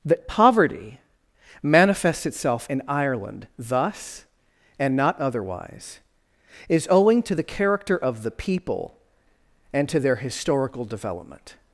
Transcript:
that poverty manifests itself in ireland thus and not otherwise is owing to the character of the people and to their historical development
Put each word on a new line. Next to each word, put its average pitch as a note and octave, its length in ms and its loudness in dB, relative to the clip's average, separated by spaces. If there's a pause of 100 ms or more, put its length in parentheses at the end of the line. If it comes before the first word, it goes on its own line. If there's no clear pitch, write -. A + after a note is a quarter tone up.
that D#3+ 260 0
poverty G#3+ 720 2 (600)
manifests E3+ 640 4
itself B2+ 440 -2
in C3 180 -4
ireland A#2 600 -4 (100)
thus B2+ 680 -4 (540)
and C3+ 160 2
not C#3 240 0
otherwise G#2+ 800 -6 (720)
is E3 200 2
owing G#3+ 340 6
to G3+ 120 -2
the E3+ 100 0
character G3+ 540 0
of A#2+ 260 -4
the A2+ 80 -4
people - 640 -6 (760)
and C#3 160 0
to E3 100 0
their B2+ 180 2
historical C3+ 680 -2
development F#2+ 680 -10 (180)